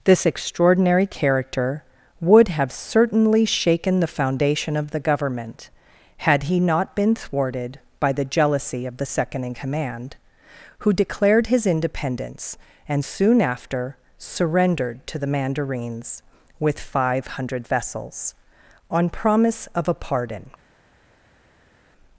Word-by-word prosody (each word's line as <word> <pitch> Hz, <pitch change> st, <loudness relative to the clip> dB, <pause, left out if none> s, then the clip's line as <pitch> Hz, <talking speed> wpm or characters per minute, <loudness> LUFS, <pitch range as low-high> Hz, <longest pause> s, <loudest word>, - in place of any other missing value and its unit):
This 185 Hz, -1 st, +6 dB
extraordinary 180 Hz, +2 st, +3 dB
character 135 Hz, -3 st, -1 dB, 0.4 s
would 215 Hz, +7 st, +8 dB
have 140 Hz, -8 st, -1 dB
certainly 220 Hz, -, +3 dB
shaken 185 Hz, -1 st, +2 dB
the 170 Hz, -, +2 dB
foundation 145 Hz, +2 st, -1 dB
of 150 Hz, 0 st, -3 dB
the 155 Hz, -, -3 dB
government, 140 Hz, -6 st, -3 dB, 0.5 s
had 145 Hz, -2 st, +3 dB
he 180 Hz, +5 st, 0 dB
not 175 Hz, 0 st, +1 dB
been 210 Hz, +2 st, +3 dB
thwarted 130 Hz, -, -5 dB, 0.2 s
by 140 Hz, -2 st, +2 dB
the 140 Hz, +1 st, -2 dB
jealousy 140 Hz, -3 st, 0 dB
of 125 Hz, -1 st, -9 dB
the 140 Hz, -, -3 dB
second 130 Hz, 0 st, -3 dB
in 125 Hz, 0 st, -6 dB
command, 130 Hz, -1 st, -6 dB, 0.6 s
who 210 Hz, -, +2 dB
declared 205 Hz, +3 st, +3 dB
his 245 Hz, -3 st, +2 dB
independence, 150 Hz, -, -3 dB, 0.3 s
and 145 Hz, -1 st, -1 dB
soon 215 Hz, -, +3 dB
after 125 Hz, -, -3 dB, 0.2 s
surrendered 165 Hz, -8 st, -1 dB
to 155 Hz, -, -7 dB
the 140 Hz, -, -4 dB
mandarines 135 Hz, -4 st, -4 dB, 0.4 s
with 150 Hz, -1 st, 0 dB
five 130 Hz, -1 st, -2 dB
hundred 125 Hz, -2 st, -6 dB
vessels, -, -, -4 dB, 0.6 s
on 170 Hz, +1 st, +1 dB
promise 225 Hz, +3 st, +1 dB
of 170 Hz, -1 st, -2 dB
a 175 Hz, -, +3 dB
pardon. 115 Hz, -, -6 dB
150 Hz, 120 wpm, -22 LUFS, 130-180 Hz, 0.6 s, would